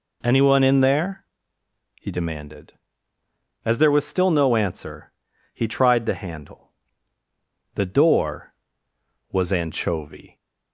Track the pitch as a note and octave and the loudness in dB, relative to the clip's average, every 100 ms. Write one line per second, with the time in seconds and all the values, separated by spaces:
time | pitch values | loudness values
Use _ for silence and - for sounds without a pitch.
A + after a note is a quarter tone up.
0 | _ _ A#2+ C3 C#3 C3+ C3+ C3+ C3 C#3+ | _ _ 0 4 4 4 4 4 2 0
1 | F#3 F#3+ _ _ _ _ _ _ _ _ | -2 -8 _ _ _ _ _ _ _ _
2 | G#2 F2+ E2 D#2 D2 D2 D2+ _ _ _ | -8 -4 -4 -6 -10 -16 -20 _ _ _
3 | _ _ _ _ _ _ A2+ A#2 D3+ C#3+ | _ _ _ _ _ _ -4 2 4 2
4 | C#3+ - F#3 D#3 C3+ A#2 G2 - D#2+ D2+ | 0 0 2 2 2 2 0 -4 -12 -14
5 | - _ _ _ _ _ A2+ - B2+ A#2+ | -18 _ _ _ _ _ -4 2 2 2
6 | A2 F#2 F#2+ D#2 D2 - _ _ _ _ | 0 -6 -6 -10 -12 -20 _ _ _ _
7 | _ _ _ _ _ _ _ - F#2 C3+ | _ _ _ _ _ _ _ -6 -2 2
8 | D#3+ A#2+ D#2 D2 - _ _ _ _ _ | 4 2 0 -8 -16 _ _ _ _ _
9 | _ _ _ F#2+ F2 F2+ E2 - - E2 | _ _ _ -4 0 -2 -2 -6 -4 -4
10 | D2+ - - _ _ _ _ | -6 -16 -20 _ _ _ _